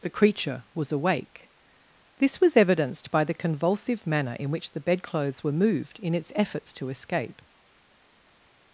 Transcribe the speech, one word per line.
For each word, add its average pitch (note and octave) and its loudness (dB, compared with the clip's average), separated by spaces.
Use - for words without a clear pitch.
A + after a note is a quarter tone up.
The F3 -6
creature D#3 2
was D#3 -4
awake. D#3 -2
This - 2
was F4 6
evidenced E3 2
by D#3 2
the D#3+ -2
convulsive F3 -2
manner C#3+ -2
in C#3 -4
which - -6
the D#3 -8
bedclothes D#3 -2
were D3+ 0
moved E3+ 0
in F3 -2
its E3 -6
efforts - -2
to C3 -8
escape. C3 -6